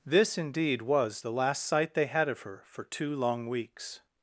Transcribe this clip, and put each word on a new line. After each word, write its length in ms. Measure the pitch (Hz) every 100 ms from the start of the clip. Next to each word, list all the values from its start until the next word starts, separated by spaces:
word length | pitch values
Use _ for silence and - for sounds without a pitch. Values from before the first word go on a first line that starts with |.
This, 300 | 131 170 214
indeed, 460 | - 156 147 160 123
was 400 | 113 147 113 107
the 120 | 117
last 320 | 120 131 147
sight 300 | - 156 160
they 120 | - 139
had 220 | 156 151
of 140 | 120
her 200 | 104 98 -
for 180 | -
two 320 | - - 147 147
long 320 | 120 120 117
weeks. 520 | 123 113 - - - _ _